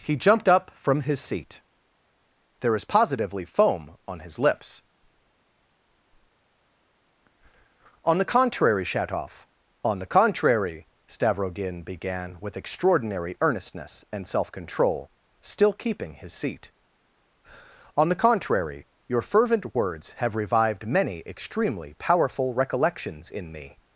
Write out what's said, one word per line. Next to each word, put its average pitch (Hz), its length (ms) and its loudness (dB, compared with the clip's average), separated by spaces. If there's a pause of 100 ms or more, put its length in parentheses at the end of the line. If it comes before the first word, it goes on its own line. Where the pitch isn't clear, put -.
He 151 120 0
jumped 208 340 4
up 180 260 4
from 143 260 2
his 139 200 -2
seat; - 400 -8 (1000)
there 117 140 2
is 104 120 -2
positively 110 580 2
foam 87 540 0 (100)
on 90 120 -8
his 85 180 -14
lips. - 440 0 (3250)
"On 165 120 4
the 190 60 2
contrary 139 600 2
Shatov, 87 600 -6 (380)
on 104 140 0
the 92 80 -8
contrary," 120 840 2 (180)
Stavrogin 92 800 -2
began 92 560 -8
with 101 160 -8
extraordinary 104 880 0
earnestness 95 680 -4
and 95 160 -8
self - 240 -2
control, 85 600 -2 (320)
still 202 320 2
keeping 87 400 -6
his - 180 -14
seat, - 400 -8 (1300)
"on 156 100 4
the 175 140 0
contrary, 98 640 0 (240)
your 120 120 0
fervent 220 520 2
words 90 380 -2
have 117 220 -2
revived 110 540 0
many 127 380 0
extremely 101 720 -4
powerful 135 560 2
recollections 127 760 -2
in 87 220 -8
me. 71 260 -14 (180)